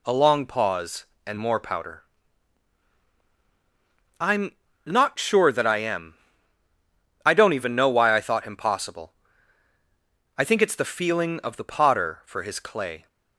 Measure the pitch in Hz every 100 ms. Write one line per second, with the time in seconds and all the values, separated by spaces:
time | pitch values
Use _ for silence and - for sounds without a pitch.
0 | - 127 147 147 131 127 104 90 85 -
1 | - _ - 104 113 110 - 90 82 80
2 | _ _ _ _ _ _ _ _ _ _
3 | _ _ _ _ _ _ _ _ _ _
4 | _ _ 175 208 190 _ _ _ - 226
5 | 277 - - 202 165 120 113 107 110 95
6 | 82 _ _ _ _ _ _ _ _ _
7 | _ _ - 165 208 143 120 120 135 120
8 | 117 107 - 110 107 101 110 98 - 85
9 | 80 _ _ _ _ _ _ _ _ _
10 | _ _ _ - 139 226 214 - 139 -
11 | 175 170 170 165 - - 107 - 147 113
12 | 82 80 _ 95 95 - - 113 92 80
13 | _ _ _